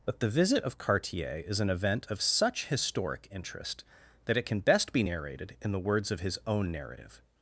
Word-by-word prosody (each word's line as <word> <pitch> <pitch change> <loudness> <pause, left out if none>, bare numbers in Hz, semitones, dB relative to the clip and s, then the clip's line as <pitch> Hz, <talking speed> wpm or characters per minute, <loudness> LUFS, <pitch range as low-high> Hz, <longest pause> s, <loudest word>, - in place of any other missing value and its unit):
But - - -4
the 115 - +1
visit 185 - +4
of 130 - -6
Cartier 80 - -1
is 105 0 -1
an 105 -2 +1
event 95 +2 0
of - - -5
such - - +4
historic - - -1
interest - - -8 0.4
that 115 +1 +2
it 120 - +1
can 105 -3 -1
best 210 - +5
be 110 - +3
narrated 80 -8 -5
in 105 - -2
the 95 - -2
words 105 +2 0
of - - -2
his 95 -1 -3
own 105 -5 0
narrative. 65 -4 -11
100 Hz, 200 wpm, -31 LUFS, 85-110 Hz, 0.4 s, best